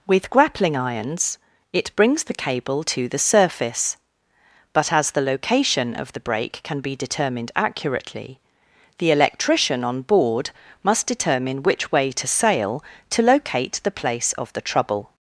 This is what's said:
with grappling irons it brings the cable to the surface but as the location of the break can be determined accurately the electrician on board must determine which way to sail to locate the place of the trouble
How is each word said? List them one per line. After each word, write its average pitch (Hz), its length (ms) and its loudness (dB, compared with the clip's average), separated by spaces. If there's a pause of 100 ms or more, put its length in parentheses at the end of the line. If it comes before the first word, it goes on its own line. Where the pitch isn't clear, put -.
with 190 220 2
grappling 208 460 4
irons 127 640 -4 (360)
it - 220 -4
brings 254 280 4
the - 100 -8
cable 139 500 -4
to 123 260 -4
the 139 100 -4
surface - 760 0 (760)
but 151 200 2
as 151 180 2
the 151 100 0
location 135 760 0
of - 180 -10
the 127 80 -8
break 113 420 -4
can 143 180 -6
be 135 140 -6
determined 123 640 -4
accurately 131 840 -4 (600)
the 165 120 2
electrician 147 720 2
on 123 200 -4
board 131 480 2 (320)
must 214 240 0
determine 135 560 -2
which - 280 0
way 135 220 2
to - 140 -6
sail 127 560 0 (280)
to 233 120 2
locate 233 600 2
the 196 80 -2
place 120 420 -4
of 127 200 -8
the - 80 -4
trouble 107 500 -2 (160)